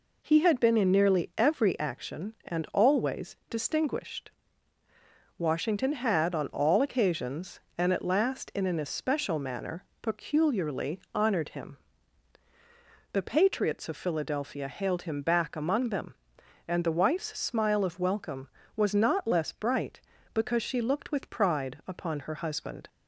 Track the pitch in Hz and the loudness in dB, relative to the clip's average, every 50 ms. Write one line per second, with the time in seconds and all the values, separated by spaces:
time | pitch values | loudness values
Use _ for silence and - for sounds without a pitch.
0 | _ _ _ _ _ - 302 302 311 359 294 247 - 226 233 220 196 185 185 196 | _ _ _ _ _ 4 4 6 6 6 4 6 4 4 6 4 4 6 6 6
1 | 202 202 190 180 - - _ - 220 285 320 - 233 190 - - 151 143 123 - | 6 6 4 2 0 -2 _ 2 2 2 4 2 2 2 2 0 -2 -4 -4 -6
2 | - - 139 139 175 220 226 _ _ - 175 165 - - - - 214 262 302 254 | -10 -10 -8 -8 -8 -8 -10 _ _ -4 -4 -4 -4 0 2 4 4 6 4 4
3 | 151 139 - - 180 - - _ _ _ - 226 - - - 311 320 285 - - | 0 0 -2 -4 -8 -10 -12 _ _ _ -6 -6 -4 -2 0 0 0 0 -2 -6
4 | - - - - _ - _ _ _ _ _ _ _ _ _ _ _ _ _ _ | -6 -8 -14 -14 _ -16 _ _ _ _ _ _ _ _ _ _ _ _ _ _
5 | _ _ _ _ _ _ _ - 170 160 160 165 - 226 208 202 254 269 294 247 | _ _ _ _ _ _ _ -2 0 0 0 0 0 -2 -2 0 0 -2 -2 -2
6 | 240 247 196 160 156 180 180 156 147 - - - 143 151 175 220 277 285 - 262 | 0 0 2 2 2 2 0 -2 -2 -2 -2 0 2 4 4 4 2 0 0 2
7 | 214 185 165 - 131 123 135 156 185 - - - _ _ _ - 180 180 185 - | 2 2 2 0 -4 -4 -4 -6 -8 -10 -14 -20 _ _ _ -2 0 2 2 0
8 | - 180 185 202 226 254 262 - - - _ 208 190 185 175 160 147 - - - | 0 0 0 0 0 -2 -4 -6 -12 -8 _ -2 -2 0 0 -2 -4 -4 -8 -6
9 | _ 254 277 302 - - 165 151 139 131 127 117 - - 131 185 _ _ _ _ | _ -2 -2 -2 -2 -2 -2 -2 -2 -4 -6 -6 -6 -6 -8 -8 _ _ _ _
10 | - 226 208 - - - - 302 320 302 254 202 165 151 135 127 135 139 175 - | -6 -6 -6 -6 -8 -2 2 2 2 2 2 0 -2 -2 -2 -2 -2 -4 -4 -6
11 | - _ - 208 214 220 202 175 147 - - 139 - - 139 _ _ _ _ _ | -10 _ -2 0 2 2 2 0 -2 -2 -6 -10 -10 -10 -14 _ _ _ _ _
12 | _ _ _ _ _ _ _ - _ _ _ _ _ _ - _ _ - - _ | _ _ _ _ _ _ _ -20 _ _ _ _ _ _ -20 _ _ -20 -20 _
13 | _ _ - 202 185 - - 302 381 381 - - 220 160 - - - - 151 - | _ _ -4 -4 -4 0 2 4 4 4 2 0 -2 -2 -2 -4 -8 -10 -10 -4
14 | - 185 160 156 147 131 147 143 143 - - 143 139 135 - - 196 190 180 175 | -4 -2 -2 -2 -2 -2 -4 -4 -4 -6 -8 -8 -8 -8 -6 -4 -2 -2 -2 -2
15 | - 170 147 143 143 165 170 175 165 - - 156 147 160 190 233 262 226 214 160 | -2 -4 -4 -2 0 2 2 2 0 -2 -6 -4 -2 0 0 0 0 -2 -2 -4
16 | - - - _ _ _ _ - _ - - _ _ - 175 175 165 165 160 165 | -6 -8 -14 _ _ _ _ -20 _ -20 -20 _ _ -2 -2 0 0 0 2 4
17 | 180 233 330 381 - - - - - - - 226 214 214 208 208 202 180 - - | 2 2 2 0 -4 -8 -10 -8 -8 -4 -2 0 0 2 2 2 0 -2 -2 -2
18 | 180 180 196 208 - - 139 135 131 - _ - - _ _ - 208 202 202 202 | -2 -2 -2 -2 -4 -8 -8 -8 -10 -14 _ -20 -20 _ _ 0 0 2 4 2
19 | 214 240 320 403 - 226 185 170 156 - - _ - 226 262 214 147 - - - | 4 4 2 0 0 2 2 2 0 -2 -8 _ -2 0 0 0 -2 -4 -8 -16
20 | _ _ _ _ _ _ _ 220 220 - 240 233 - - - 247 226 233 277 294 | _ _ _ _ _ _ _ -2 0 0 0 -2 -2 -2 -2 -2 0 0 0 -2
21 | - - - 269 - _ - - 214 180 160 143 135 131 135 143 _ - 180 - | -2 -4 -4 -4 -4 _ 0 2 2 2 2 0 -2 -4 -8 -10 _ -12 -12 -6
22 | - 170 156 147 - - 156 - - 160 151 - _ 120 117 110 - - _ _ | -4 -4 -4 -4 -4 -6 -6 -4 -4 -6 -6 -6 _ -8 -10 -10 -14 -18 _ _
23 | _ | _